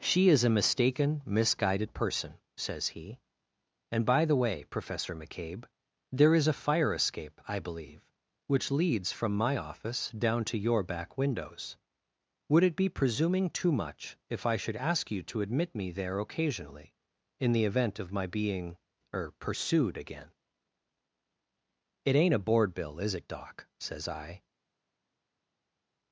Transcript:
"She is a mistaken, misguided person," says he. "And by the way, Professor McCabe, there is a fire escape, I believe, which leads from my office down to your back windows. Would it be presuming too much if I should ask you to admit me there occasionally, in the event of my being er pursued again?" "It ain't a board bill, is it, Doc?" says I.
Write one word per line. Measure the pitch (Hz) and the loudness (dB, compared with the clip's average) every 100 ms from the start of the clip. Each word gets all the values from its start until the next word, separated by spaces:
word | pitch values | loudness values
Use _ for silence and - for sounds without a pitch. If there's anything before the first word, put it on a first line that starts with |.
"She | - 180 190 | 2 4 6
is | 139 | 6
a | 117 | 6
mistaken, | 110 - - 123 131 143 151 110 | 4 2 4 2 4 0 0 0
misguided | 104 113 - 98 98 107 | 2 2 2 0 2 -2
person," | - 107 - - - _ - | -2 -2 -2 -8 -14 _ -10
says | - 80 - | -8 -6 -6
he. | 85 82 127 _ _ _ _ _ _ _ | -8 -12 -14 _ _ _ _ _ _ _
"And | 113 | 0
by | 113 131 | 4 4
the | 160 | 4
way, | 139 120 80 | 2 2 -2
Professor | 71 107 - 87 - | -6 -8 -6 -8 -6
McCabe, | 82 78 - 82 95 - _ _ _ _ | -8 -10 -10 -8 -10 -14 _ _ _ _
there | 131 151 | 4 6
is | 165 147 | 6 2
a | 143 | 0
fire | - 160 123 | 0 2 2
escape, | 82 - - 76 - - | 0 -2 -4 -12 -12 -6
I | 104 | -6
believe, | 87 82 73 78 _ _ _ _ - | -4 -8 -10 -16 _ _ _ _ -2
which | 139 - | 0 0
leads | 139 180 110 92 | 0 2 0 -2
from | - 113 101 | -4 -2 2
my | 120 131 | 2 0
office | 76 - 113 120 - | -4 -8 -6 -6 -8
down | 110 113 117 | -2 0 0
to | 110 110 | -2 -2
your | 107 117 | 2 0
back | 90 85 85 - | 0 -6 -6 -2
windows. | 139 101 76 - - - _ _ _ _ _ _ _ | -2 -2 -6 -12 -14 -16 _ _ _ _ _ _ _
Would | 156 | 4
it | 180 | 4
be | 156 190 | 2 -2
presuming | - 131 113 165 185 185 | 2 0 2 0 2 0
too | - 175 | 0 2
much | 135 76 - - - _ | 2 -2 -8 -16 -16 _
if | 117 | -2
I | 117 113 | 0 0
should | - | -2
ask | 107 139 170 - | -4 -2 -2 -2
you | 98 | -6
to | 87 113 | -4 -4
admit | 101 127 175 | 0 0 -2
me | 107 92 | -4 -4
there | 87 92 98 | -4 -2 -2
occasionally, | 107 - 160 120 73 71 76 _ _ _ _ _ | -4 -2 -2 -2 -10 -14 -18 _ _ _ _ _
in | 127 | 2
the | 117 | 4
event | 107 110 117 - | 4 2 0 -2
of | 90 | -4
my | 101 | -4
being | 95 107 107 95 87 85 _ _ _ | -2 -2 0 -2 -6 -10 _ _ _
er | 95 80 _ | -8 -8 _
pursued | - - - 165 110 71 | -6 -4 0 2 2 -2
again?" | 76 73 - _ _ _ _ _ _ _ _ _ _ _ _ _ _ _ _ _ | -10 -12 -14 _ _ _ _ _ _ _ _ _ _ _ _ _ _ _ _ _
"It | - | 0
ain't | 135 165 | 4 4
a | 110 | 2
board | 98 113 104 | 4 4 4
bill, | 92 78 76 | 0 -8 -4
is | 104 | -4
it, | 90 - | -4 -8
Doc?" | 78 - - - _ | -12 -12 -18 -20 _
says | - 76 78 | -10 -8 -6
I. | 78 76 95 _ _ _ _ _ _ _ _ _ _ _ _ _ _ _ _ _ | -8 -10 -14 _ _ _ _ _ _ _ _ _ _ _ _ _ _ _ _ _